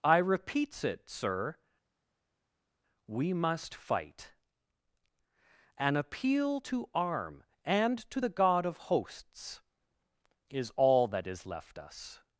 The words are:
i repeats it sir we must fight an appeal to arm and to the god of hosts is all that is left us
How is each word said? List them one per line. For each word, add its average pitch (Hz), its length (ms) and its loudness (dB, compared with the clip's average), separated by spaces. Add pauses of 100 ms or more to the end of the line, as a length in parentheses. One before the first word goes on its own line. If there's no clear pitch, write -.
i 160 140 8
repeats 190 640 -2
it 110 260 -4
sir 104 480 -4 (1500)
we 131 260 -2
must 165 420 -2
fight - 580 -4 (1500)
an 139 180 2
appeal 277 640 0
to 240 340 -6
arm 117 500 -4 (200)
and 220 340 2 (120)
to 269 100 -4
the 254 120 -2
god 180 380 2
of 170 100 -4
hosts - 840 -4 (920)
is 131 260 -4
all 131 320 6
that 92 180 -4
is 92 200 -8
left 85 320 -10
us - 420 -16 (180)